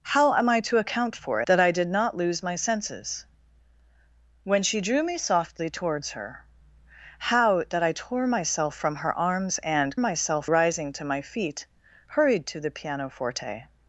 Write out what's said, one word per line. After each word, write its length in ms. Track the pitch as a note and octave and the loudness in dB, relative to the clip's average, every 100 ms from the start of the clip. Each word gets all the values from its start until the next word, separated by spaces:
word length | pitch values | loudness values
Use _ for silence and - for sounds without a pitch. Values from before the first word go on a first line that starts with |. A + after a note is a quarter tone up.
How 300 | - C#4+ D4 | 2 4 6
am 160 | - A#3+ | 4 4
I 120 | A#3 | 2
to 180 | G#3+ A#3 | 2 0
account 360 | G#3+ A#3 A#3+ | 0 -2 -2
for 260 | - - A2 A#2 | -4 -4 -2 4
that 160 | F#3 | 6
I 100 | F3+ | 6
did 160 | F3 F3 | 2 0
not 260 | G3 A#3 | 0 0
lose 300 | F3 F3 E3+ | 0 -2 -2
my 120 | F3+ F3 | -4 -4
senses 680 | - A3 - G#2 - - - _ _ _ _ _ _ _ _ _ _ _ | -2 -2 -4 -10 -10 -10 -12 _ _ _ _ _ _ _ _ _ _ _
when 200 | F#3+ G3+ | 0 2
she 180 | G3 A3 | 2 -2
drew 200 | F#3 C4+ | 0 0
me 160 | E4 F4 | 0 -4
softly 520 | - F3+ E3 - E3 | 2 2 2 -6 -6
towards 400 | - F3 D3+ C3+ | -4 -4 -4 -6
her, 340 | A#2+ G#2 - - _ - _ _ - - - | -10 -10 -12 -20 _ -20 _ _ -20 -20 -10
how 460 | - A#3+ A#3 F#3 - | 0 4 6 4 2
that 140 | F3 | 0
I 100 | E3+ | 0
tore 340 | D#3 - B3 B3+ | 0 -4 -2 0
myself 480 | A#3 D#3 - D3+ - | 0 -2 -2 -2 -2
from 200 | D#3 D3 | -4 -2
her 220 | D3+ - | -2 0
arms, 400 | F3 F#3 F#3+ - | 0 0 -2 -4
and, 380 | D#3+ D#3 C#3 B3+ | 0 0 0 0
myself 480 | A#3+ D#3+ - D3+ | -2 -2 -2 -2
rising 480 | D3 E3 E3 E3 C#3+ | 2 4 4 0 -8
to 180 | C#3 D3 | -8 -4
my 120 | C#3 | -4
feet, 420 | - - E3+ - - _ _ - _ | -4 -6 -4 -6 -16 _ _ -20 _
hurried 340 | - D4 G#3 | 2 4 2
to 160 | - D#3+ | -2 -6
the 100 | D3 | -8
pianoforte 920 | - D3+ C#3+ C3+ - B2 A#2+ A#2+ G#2 C3+ _ | -6 -6 -6 -6 -4 -6 -4 -8 -10 -14 _